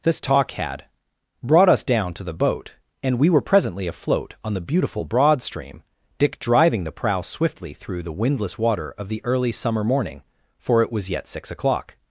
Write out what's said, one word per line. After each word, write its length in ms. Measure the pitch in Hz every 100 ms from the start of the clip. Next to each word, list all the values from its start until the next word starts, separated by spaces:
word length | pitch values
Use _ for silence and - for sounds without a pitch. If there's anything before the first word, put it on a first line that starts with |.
This 160 | 165 160
talk 320 | - 139 135
had 340 | - 78 67 _ _ _ _ _ _
brought 260 | 117 160 190
us 140 | 131
down 320 | - 117 92
to 80 | 85
the 100 | 90
boat, 400 | 82 139 69 - _ _ _
and 160 | 135 123
we 100 | 160
were 120 | 160
presently 440 | - 196 123 90
afloat 480 | 90 - - 95 62 -
on 120 | 110
the 60 | 101
beautiful 440 | 87 165 147 -
broad 380 | 80 120 147 147
stream, 400 | - - 69 - _ _ _ _
Dick 220 | 143 -
driving 460 | - 120 165 113
the 60 | 82
prow 300 | - 113 95
swiftly 540 | 87 - 165 - 82
through 260 | 69 - 90
the 100 | 82
windless 460 | 80 120 131 98 -
water 380 | 113 104 76 -
of 120 | 98
the 120 | 110
early 280 | 120 127 123
summer 320 | 113 123 110
morning, 400 | 107 135 90 69 _ _ _ _
for 240 | - 117
it 100 | 113
was 200 | 113 95
yet 160 | 78 -
six 240 | 80 -
o'clock. 460 | - 135 98 - _ _